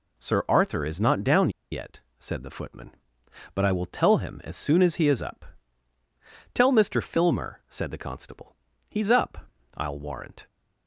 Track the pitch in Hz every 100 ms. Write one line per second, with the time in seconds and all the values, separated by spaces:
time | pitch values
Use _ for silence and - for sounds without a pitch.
0 | _ _ - 101 - 156 196 87 73 82
1 | 117 120 107 170 160 - _ 71 50 -
2 | _ _ - 73 67 - 64 50 57 _
3 | _ _ _ - - - 98 92 90 -
4 | 175 196 82 50 - 85 - 170 180 -
5 | 151 123 73 - - - _ _ _ _
6 | _ _ - - - - 254 240 208 120
7 | - 160 175 104 55 - _ - 73 76
8 | - 64 - - - _ _ _ _ 208
9 | 202 247 - - - _ _ - 76 73
10 | 71 62 50 - - _ _ _